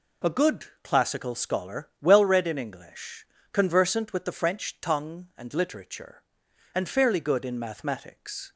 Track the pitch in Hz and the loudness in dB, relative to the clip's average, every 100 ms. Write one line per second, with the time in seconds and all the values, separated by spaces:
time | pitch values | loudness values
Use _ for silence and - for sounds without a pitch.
0 | _ _ 175 170 302 208 - _ - 143 | _ _ -2 2 2 2 -12 _ 0 2
1 | 120 131 127 120 - 107 92 113 - _ | 2 -4 -6 -6 -4 -4 -4 -10 -12 _
2 | 151 208 196 185 170 147 117 90 90 - | 6 8 8 2 2 -4 -8 -12 -18 -16
3 | - - - _ _ - 190 170 180 226 | -14 -16 -20 _ _ 0 2 4 2 0
4 | 214 180 - - 170 208 - - 165 147 | -4 -4 -6 -2 -2 -2 -10 -8 -2 -2
5 | 151 170 180 - 120 151 180 104 92 - | -2 -12 -16 -14 -6 -2 -4 -6 -14 -14
6 | - - _ _ _ _ _ 185 185 269 | -16 -20 _ _ _ _ _ -4 -2 2
7 | 262 185 147 127 127 123 113 104 151 131 | 4 2 2 0 0 -6 -6 -6 -6 -6
8 | - _ - - - | -8 _ -14 -14 -14